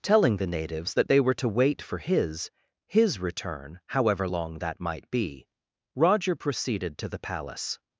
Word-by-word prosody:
Telling 205 - +5
the 95 -1 -2
natives 80 0 -4
that - - +2
they 140 - +7
were 130 -1 +4
to 125 -1 -1
wait 130 +7 +3
for - - -6
his 85 - -1 0.4
his 220 - +4
return, 85 -3 -6
however 105 -8 +2
long 85 -3 -4
that 85 -2 -5
might 85 -3 -6
be, 85 - -3 0.5
Roger 180 +4 +4
proceeded 105 - -3
to - - -5
the - - -7
palace. - - -5
95 Hz, 165 wpm, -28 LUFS, 85-135 Hz, 0.5 s, they